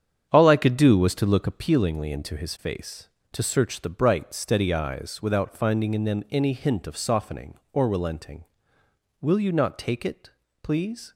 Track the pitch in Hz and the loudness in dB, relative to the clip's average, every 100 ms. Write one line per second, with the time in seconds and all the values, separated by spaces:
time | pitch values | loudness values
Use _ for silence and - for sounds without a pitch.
0 | _ _ _ 147 165 147 135 123 147 98 | _ _ _ 6 8 6 4 6 6 8
1 | 90 - 101 101 - - - 151 90 78 | 4 2 2 2 0 -6 0 2 2 -2
2 | 76 71 73 76 82 - - - - - | -6 -6 -8 -10 -10 -8 -8 -8 -12 -18
3 | - _ _ - - - 117 - - 87 | -20 _ _ -8 0 0 0 -4 -10 0
4 | 127 87 - - - 104 95 80 73 65 | 2 2 -4 -12 -2 0 0 0 -4 -8
5 | - - 107 101 - - 113 110 110 107 | -12 -8 -2 -2 -2 -4 -2 0 -2 -2
6 | 107 104 - 143 139 127 151 107 - - | -2 -4 -2 -2 -2 -2 -2 -2 -6 -8
7 | - 110 - 65 69 - _ 143 123 95 | -2 -2 -4 -14 -14 -20 _ -2 0 0
8 | 85 80 - 76 - _ _ _ _ _ | -2 -6 -12 -18 -20 _ _ _ _ _
9 | _ _ 143 208 202 160 113 - - 120 | _ _ -2 0 0 0 -2 -2 -6 -4
10 | - - - _ _ _ - 156 196 233 | -6 -10 -20 _ _ _ -4 -4 -4 -10
11 | - | -16